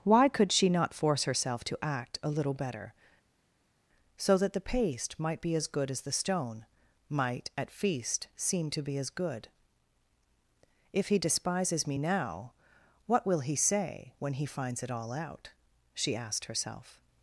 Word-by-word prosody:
Why 230 +7 +9
could 210 -7 +3
she 190 -2 +7
not 175 -2 +2
force 150 -4 +2
herself 125 -4 0
to - - -3
act 140 -5 -3
a 150 - -1
little 150 -2 0
better, 120 -6 -7 1.2
so 195 -1 +5
that 195 +1 +1
the 195 - -2
paste 195 - -1
might 160 0 -2
be 170 -1 -1
as 160 0 +1
good 140 -3 -2
as 130 - -3
the 140 - -8
stone, 120 - -1 0.4
might 130 -3 -2
at 140 - -4
feast 170 - -1
seem 165 -6 +1
to 155 - -1
be 140 -1 -4
as 135 -2 -3
good? 170 -11 -5 1.4
"If 195 +1 +1
he 205 -1 +5
despises 175 -1 +2
me 140 -1 -2
now, 175 +7 -2 0.5
what 240 0 +3
will 180 -5 +2
he 145 +2 -3
say 180 -7 +2
when 140 -1 -3
he 150 +2 -3
finds 125 -3 -5
it 125 - -6
all 115 0 -6
out?" 160 +2 -8 0.4
she - - 0
asked 110 -1 -3
herself. 115 -1 -5
150 Hz, 165 wpm, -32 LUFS, 130-180 Hz, 1.4 s, Why